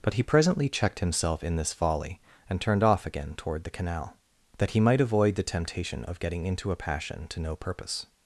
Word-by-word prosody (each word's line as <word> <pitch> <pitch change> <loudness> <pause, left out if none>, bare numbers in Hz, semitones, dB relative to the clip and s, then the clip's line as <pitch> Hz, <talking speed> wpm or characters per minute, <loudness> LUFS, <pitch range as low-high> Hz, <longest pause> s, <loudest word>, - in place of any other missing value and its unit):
But 105 - 0
he 125 - +3
presently 155 -1 +5
checked 105 -7 0
himself 80 -2 0
in 85 0 -2
this 80 -1 -1
folly 80 -3 -2 0.3
and 95 -2 -2
turned 105 +2 +2
off 105 -4 +6
again 70 -1 -7
toward 80 0 -5
the 85 - -10
canal, 85 -4 -6 0.4
that 100 - 0
he 110 - +3
might 120 +5 +6
avoid 105 -5 +4
the 95 - 0
temptation 85 -7 -4
of 90 0 -9
getting 85 0 -4
into 95 +1 -2
a - - -1
passion - - -6
to - - -8
no 80 -1 -4
purpose. - - -6
90 Hz, 210 wpm, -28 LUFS, 80-105 Hz, 0.4 s, off